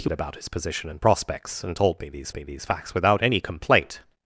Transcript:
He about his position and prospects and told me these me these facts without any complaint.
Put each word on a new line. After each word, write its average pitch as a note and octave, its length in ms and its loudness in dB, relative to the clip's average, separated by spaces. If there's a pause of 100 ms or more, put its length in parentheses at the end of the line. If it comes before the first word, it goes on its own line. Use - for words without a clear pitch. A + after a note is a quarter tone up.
He - 80 -2
about D#2+ 240 -4
his - 140 -14
position E2 420 -6
and D#2 140 -12
prospects - 640 0
and F2 100 -4
told F#2 240 2
me D2 100 -10
these C#2+ 240 -12
me D2 100 -10
these C#2 220 -12
facts - 300 -4
without G2+ 280 6
any A#2 160 4
complaint. F2+ 640 2 (260)